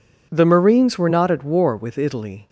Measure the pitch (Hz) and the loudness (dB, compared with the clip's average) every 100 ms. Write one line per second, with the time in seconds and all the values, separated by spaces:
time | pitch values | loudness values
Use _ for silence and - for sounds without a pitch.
0 | _ _ _ 160 165 175 190 240 254 - | _ _ _ 0 4 4 4 4 2 0
1 | 170 170 180 156 139 170 170 107 113 139 | -2 0 0 -2 -2 -2 0 -2 -8 -6
2 | 143 135 107 98 104 | -6 -6 -12 -14 -18